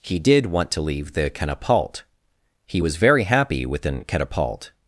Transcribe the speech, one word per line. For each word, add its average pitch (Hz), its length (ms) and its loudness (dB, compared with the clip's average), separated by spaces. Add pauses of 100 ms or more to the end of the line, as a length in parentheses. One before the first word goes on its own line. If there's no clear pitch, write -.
He 90 180 -4
did 127 280 4
want 87 240 -2
to 82 100 -4
leave 73 320 -4
the' 73 160 0
Catapult'; - 720 -2 (640)
he 92 140 -2
was 80 180 0
very 120 280 4
happy 101 400 0
with 69 200 -6
an' 69 200 -4
Catapult.' 69 680 -4 (160)